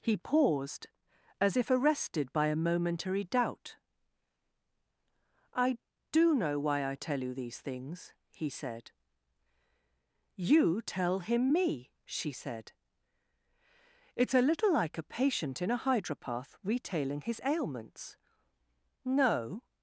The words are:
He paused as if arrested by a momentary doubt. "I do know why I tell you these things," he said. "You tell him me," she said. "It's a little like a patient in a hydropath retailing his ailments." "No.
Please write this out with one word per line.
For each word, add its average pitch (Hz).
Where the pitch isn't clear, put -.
He 214
paused 170
as 196
if 247
arrested 240
by 151
a 151
momentary 170
doubt. 208
"I 254
do 330
know 147
why 143
I 135
tell 139
you 127
these 123
things," 135
he 156
said. 117
"You 202
tell 185
him 240
me," 269
she -
said. 117
"It's -
a 254
little 320
like 202
a 156
patient 208
in 180
a 240
hydropath 160
retailing 151
his 226
ailments." 208
"No. 214